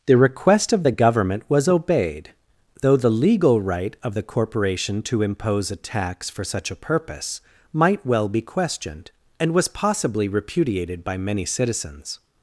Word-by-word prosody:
The 130 -3 +8
request 185 - +5
of 195 -9 +2
the 135 - +5
Government 115 -4 +2
was 145 +2 +3
obeyed, 160 - +1 0.5
though 135 0 +6
the 125 -3 +2
legal 145 - +4
right 90 -2 -4
of 105 - -6
the 110 - -3
Corporation 105 -3 -2
to 115 -2 -1
impose 100 -2 -2
a - - -7
tax 90 -1 -6
for - - -8
such - - -5
a - - -9
purpose - - -4 0.3
might 165 +5 +3
well 115 -5 +1
be 115 +3 -2
questioned, 140 - -5 0.3
and 165 0 0
was 180 -1 +4
possibly 200 - -1
repudiated 95 - -2
by 95 -2 -5
many 95 0 -4
citizens. 90 - -3
115 Hz, 160 wpm, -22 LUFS, 100-155 Hz, 0.5 s, The